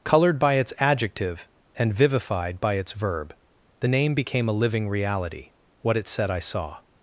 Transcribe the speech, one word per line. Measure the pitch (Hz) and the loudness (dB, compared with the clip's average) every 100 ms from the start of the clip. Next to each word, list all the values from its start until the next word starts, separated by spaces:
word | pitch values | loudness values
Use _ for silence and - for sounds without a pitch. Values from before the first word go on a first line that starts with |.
Colored | - 156 175 147 | 6 6 6 4
by | 143 | 2
its | 135 123 - | 4 0 0
adjective | 139 139 110 - 92 85 - _ _ | 2 2 0 -2 -4 -6 -16 _ _
and | - 117 | -2 -2
vivified | 104 143 135 - 95 87 92 | 4 4 2 -2 -4 -4 -2
by | 110 | -2
its | 98 95 | -2 -4
verb, | 101 101 85 76 - _ _ _ _ | -4 -4 -4 -8 -14 _ _ _ _
the | |
name | 127 131 147 | 0 2 2
became | 143 131 127 113 | 0 -2 -2 0
a | |
living | 107 117 110 107 | 2 0 0 -2
reality: | 101 101 101 87 - - _ _ _ | -2 -2 -2 -4 -8 -16 _ _ _
what | 113 113 | -2 0
it | 101 | -2
said | - 101 | -2 -2
I | 90 | -2
saw. | - 101 78 76 _ _ | -2 -4 -6 -12 _ _